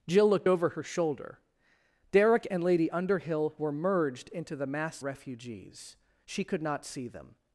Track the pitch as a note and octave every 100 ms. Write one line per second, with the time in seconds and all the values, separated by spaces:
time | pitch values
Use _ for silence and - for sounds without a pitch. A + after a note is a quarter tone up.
0 | - F#3 G#3+ G3 F#3 F3+ E3 - C#3 -
1 | D#3+ C3+ - - _ _ _ _ _ _
2 | _ G3 G#3+ A3+ - F3+ F3 F3 D#3+ E3+
3 | F#3 F#3+ D3 D#3 D3+ - D3+ D3 F3+ F#3+
4 | D3+ B2 - F3+ D#3+ C#3+ C3+ D3 D#3 -
5 | C#3 C3 - A#2+ A#2+ G#2 - - - _
6 | _ _ - - F#3+ F#3+ D#3 C#3+ - D3
7 | A#2+ E2+ C2 _ _